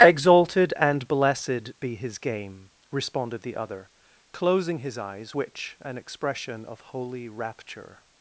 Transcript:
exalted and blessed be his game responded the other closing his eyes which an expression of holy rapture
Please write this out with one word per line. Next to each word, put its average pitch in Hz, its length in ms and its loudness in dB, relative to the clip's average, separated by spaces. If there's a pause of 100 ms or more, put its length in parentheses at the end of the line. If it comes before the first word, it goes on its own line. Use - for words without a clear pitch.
exalted 175 760 8
and 143 320 2
blessed 135 720 0
be 120 160 -6
his 110 220 -10
game 98 500 -8 (200)
responded 123 540 -6
the 120 140 -8
other 101 320 -10 (440)
closing 175 460 0
his 120 180 -10
eyes 104 380 -12
which - 480 -8
an 127 160 -10
expression 120 680 -8
of 110 160 -16
holy 123 460 -10
rapture 110 760 -12 (180)